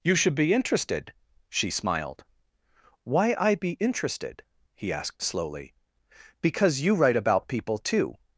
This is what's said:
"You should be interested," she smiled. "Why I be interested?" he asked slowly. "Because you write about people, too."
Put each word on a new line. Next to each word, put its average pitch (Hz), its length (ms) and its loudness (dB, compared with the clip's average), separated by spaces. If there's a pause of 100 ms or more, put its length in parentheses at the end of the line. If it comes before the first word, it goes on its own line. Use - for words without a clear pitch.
"You 180 120 2
should 170 180 2
be 151 200 2
interested," 214 600 -2 (360)
she - 200 -2
smiled. 80 540 -4 (800)
"Why 190 340 0
I 208 180 4
be 175 240 -4
interested?" - 640 -4 (320)
he 95 180 -6
asked - 320 -8
slowly. 73 520 -6 (680)
"Because 170 380 2
you 185 160 2
write 135 220 4
about 104 320 2
people, 110 280 -2
too." 110 380 -2 (240)